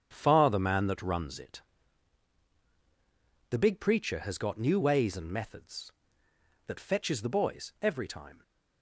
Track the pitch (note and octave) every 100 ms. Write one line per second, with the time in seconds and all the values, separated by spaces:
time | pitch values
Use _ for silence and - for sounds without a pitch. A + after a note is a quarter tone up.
0 | _ - D3 D#3 C#3+ G2+ F#2+ F#2+ G2 F#2+
1 | F2+ F2 D2 C2+ B1+ - _ _ _ _
2 | _ _ _ _ _ _ _ _ _ _
3 | _ _ _ _ _ A#2+ G#3 F#3+ - A3+
4 | - E2+ G2+ F2+ G#2+ - A#2+ G3 C#3+ C#3+
5 | A2 F2+ E2 G2+ A2+ - - - - _
6 | _ _ _ _ _ _ - - - G3+
7 | - B2+ A#2 D4 C#4 - - _ G#3 C#3
8 | G2+ - D2 E2 _ _ _ _